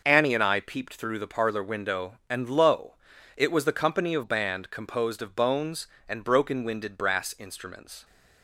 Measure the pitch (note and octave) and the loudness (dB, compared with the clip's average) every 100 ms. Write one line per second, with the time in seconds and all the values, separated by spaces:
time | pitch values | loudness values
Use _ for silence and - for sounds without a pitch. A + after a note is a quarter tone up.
0 | C#3+ D3 D3+ A#2 G#2 G2+ - C#3 B2+ - | 8 6 6 4 4 2 -2 -10 -10 -8
1 | A2+ A2 G2+ - A2+ G#2 G2 G#2+ G2+ F#2+ | -6 -6 -6 0 0 0 -4 -6 -4 -4
2 | F#2 A2+ _ B2 A#2+ C#3 D#3+ G2 - _ | -6 -14 _ -6 -2 4 4 4 -4 _
3 | _ - - - D3 D#3+ C3+ - D#3 D#3 | _ -20 -20 -2 2 2 0 0 0 0
4 | F3 D#3 A2+ A2 G2+ F#2 F#2 - G#2+ B2 | -2 -4 -2 -2 0 -4 -8 -12 -8 -2
5 | A2+ A2 G#2+ G2 A#2+ C#3 D#3 D#3+ - - | -2 -4 -8 0 2 2 -4 -8 -14 -18
6 | - A2 G#2 B2+ D3 C3 A2+ A2 G#2+ F#2+ | -12 -8 4 4 4 -2 -4 -6 -8 -4
7 | G2 F#2+ - - G2 - F#2 F#2 - - | -2 -2 -4 -12 -16 -16 -16 -16 -18 -20
8 | - _ _ _ | -20 _ _ _